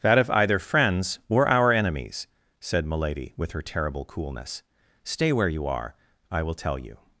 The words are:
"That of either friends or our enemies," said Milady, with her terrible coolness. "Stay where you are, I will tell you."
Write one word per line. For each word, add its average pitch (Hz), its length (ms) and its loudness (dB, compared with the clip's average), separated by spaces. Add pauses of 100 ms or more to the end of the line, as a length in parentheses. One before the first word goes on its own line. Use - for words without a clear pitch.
"That 113 160 6
of 123 120 4
either 104 300 4
friends 95 600 0 (100)
or 123 180 4
our 123 240 4
enemies," 85 560 0 (320)
said 85 260 -2
Milady, 78 520 -4
with 82 140 -4
her 78 100 -6
terrible 71 440 -4
coolness. 69 580 -10 (400)
"Stay - 280 -2
where 110 180 2
you 78 180 -2
are, 58 280 -6 (360)
I 82 120 -2
will 82 120 -4
tell 69 240 -4
you." 53 180 -14 (240)